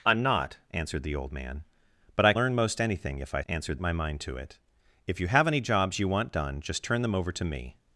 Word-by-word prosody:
"I'm 115 +1 +6
not," 135 0 +2
answered - - -4
the 75 -1 -4
old 70 -1 -6
man, 70 +1 -9 0.5
"but 105 - +5
I 105 - +10
learn 125 +2 +2
most 115 -1 +2
anything 90 -11 -2
if - - -9
I - - +1
answered - - -4
my 85 -1 0
mind 80 -3 -3
to 65 - -7
it. 65 - -13 0.5
If - - -4
you 90 - 0
have 140 +7 +7
any 150 -4 +3
jobs 95 -5 +2
you 100 -2 +1
want 100 +4 0
done 70 -2 -3
just - - -4
turn 120 +1 +1
them 110 -4 0
over 90 -1 -1
to 90 - -4
me." 65 -7 -7
95 Hz, 240 wpm, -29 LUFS, 75-115 Hz, 0.5 s, I